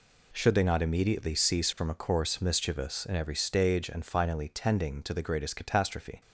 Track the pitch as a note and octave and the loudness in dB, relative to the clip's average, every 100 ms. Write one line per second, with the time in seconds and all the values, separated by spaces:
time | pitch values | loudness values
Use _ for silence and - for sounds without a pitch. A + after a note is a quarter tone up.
0 | _ _ _ - A#2+ G2+ F#2 E2 E2 E2+ | _ _ _ 2 4 6 4 4 2 2
1 | F#2+ E2+ D#2+ D#2+ - F2 E2 - E2 D#2+ | 2 0 -2 0 2 2 0 -2 -4 -4
2 | - F2 D#2 - F2+ E2 - D#2 C2+ - | 0 0 0 0 0 0 -2 -4 -4 -6
3 | - F2+ D2+ D2+ - G2 F#2 F2+ F2 E2+ | -4 -2 -2 -4 0 2 4 2 -2 -8
4 | - F2 E2+ D#2+ D2+ - A2+ G#2 D#2 C#2 | -2 0 0 -2 -6 -4 0 2 0 -4
5 | - E2+ D#2 D#2 C#2+ - - G#2 F#2+ - | -4 -4 -2 -2 -2 -8 -2 0 0 -6
6 | - - _ | -12 -16 _